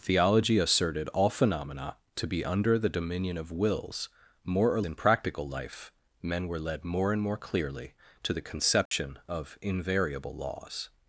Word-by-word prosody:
Theology 100 Hz, +5 st, +5 dB
asserted 80 Hz, -6 st, +3 dB
all -, -, +4 dB
phenomena 70 Hz, -1 st, -1 dB, 0.2 s
to -, -, -2 dB
be -, -, -2 dB
under 105 Hz, -, +3 dB
the 105 Hz, -2 st, +1 dB
dominion 90 Hz, +1 st, -3 dB
of 80 Hz, +1 st, -8 dB
Wills 100 Hz, +4 st, -1 dB, 0.3 s
more 95 Hz, +6 st, +3 dB
or 110 Hz, -, +1 dB
in 80 Hz, -, -6 dB
practical 70 Hz, -, +2 dB
life 70 Hz, -, -9 dB, 0.3 s
men 85 Hz, +1 st, -2 dB
were 85 Hz, -2 st, -5 dB
led 80 Hz, 0 st, -5 dB
more 95 Hz, +3 st, +1 dB
and 105 Hz, -, 0 dB
more 105 Hz, 0 st, -1 dB
clearly 75 Hz, -9 st, -4 dB, 0.3 s
to -, -, 0 dB
the -, -, -5 dB
conception 70 Hz, 0 st, +2 dB
of -, -, -7 dB
invariable 95 Hz, -7 st, -2 dB
Laws. -, -, -7 dB
90 Hz, 155 wpm, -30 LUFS, 80-100 Hz, 0.3 s, Theology